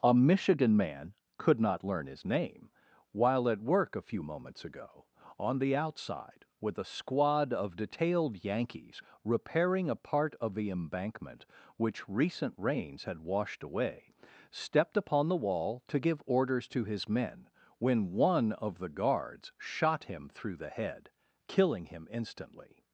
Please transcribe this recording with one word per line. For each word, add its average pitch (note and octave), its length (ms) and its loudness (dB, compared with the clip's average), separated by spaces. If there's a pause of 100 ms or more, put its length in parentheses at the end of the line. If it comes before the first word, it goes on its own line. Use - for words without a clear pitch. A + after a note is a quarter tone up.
A B2 120 8
Michigan C3+ 600 6
man D#2+ 380 0 (240)
(could C#3 220 4
not A2 240 2
learn F2+ 240 -2
his - 180 -14
name) - 460 -4 (400)
while B2 360 2
at A2 140 0
work D#3 340 0
a G2+ 60 -4
few F#2 220 -6
moments D2 420 -12
ago - 400 -16 (320)
on B2+ 220 0
the C3+ 160 2
outside - 680 -6 (140)
with G#2 200 -2
a - 80 -6
squad C#3+ 680 0
of F#2+ 240 -4
detailed D3+ 680 0
yankees - 600 -4 (240)
repairing E3+ 640 0
a A2+ 60 0
part D3+ 440 -2
of A2 140 -2
the G#2 160 -2
embankment F2+ 760 -6 (320)
which - 320 -2
recent C3 480 -2
rains F#2+ 480 -4
had E2+ 160 -8
washed F#2+ 420 -4
away, G2 480 -4 (400)
stepped - 460 0
upon D#3 320 2
the F3+ 80 2
wall G2 520 -2
to C#3+ 120 0
give D3+ 240 0
orders B2+ 440 2
to A#2+ 160 -2
his G2+ 220 -4
men - 440 -2 (280)
when A#2 320 2
one A#2+ 440 2
of G#2 240 -6
the F2+ 120 -6
guards F#2+ 680 -4
shot - 460 -2
him D2 260 -10
through F#2+ 260 -8
the D2+ 140 -8
head, - 400 -8 (360)
killing C#3+ 380 2
him E2 260 -14
instantly. - 840 -10